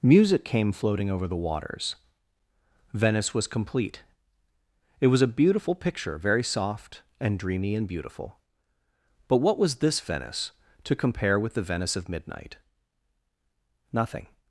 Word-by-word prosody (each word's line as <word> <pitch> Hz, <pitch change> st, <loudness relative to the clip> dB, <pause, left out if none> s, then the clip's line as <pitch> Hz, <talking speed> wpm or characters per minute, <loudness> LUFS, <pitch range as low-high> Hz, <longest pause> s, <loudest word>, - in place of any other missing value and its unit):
Music 185 Hz, +9 st, +8 dB
came 110 Hz, -5 st, +1 dB
floating 100 Hz, 0 st, -1 dB
over 95 Hz, 0 st, -2 dB
the 90 Hz, -, -4 dB
waters 80 Hz, -3 st, -4 dB, 1.0 s
Venice 110 Hz, 0 st, +2 dB
was 110 Hz, -2 st, +1 dB
complete. 110 Hz, -3 st, -3 dB, 1.0 s
It 130 Hz, -, +6 dB
was 130 Hz, +1 st, +5 dB
a 135 Hz, -, +7 dB
beautiful 175 Hz, -, +3 dB
picture 175 Hz, -2 st, -4 dB
very 105 Hz, +4 st, +2 dB
soft 105 Hz, -3 st, -4 dB, 0.2 s
and 105 Hz, -2 st, 0 dB
dreamy 95 Hz, +2 st, -2 dB
and 110 Hz, -1 st, -2 dB
beautiful. 85 Hz, -5 st, -10 dB, 0.9 s
But 130 Hz, -, +5 dB
what 210 Hz, -, +3 dB
was 180 Hz, -10 st, +3 dB
this 155 Hz, +4 st, +2 dB
Venice 65 Hz, -4 st, -5 dB, 0.3 s
to -, -, +1 dB
compare 100 Hz, -5 st, +1 dB
with 115 Hz, +2 st, -3 dB
the 115 Hz, -, -1 dB
Venice 90 Hz, -1 st, -2 dB
of 95 Hz, -1 st, -7 dB
midnight? 85 Hz, -3 st, -10 dB, 1.4 s
Nothing. 115 Hz, 0 st, -2 dB
105 Hz, 135 wpm, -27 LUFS, 95-130 Hz, 1.4 s, Music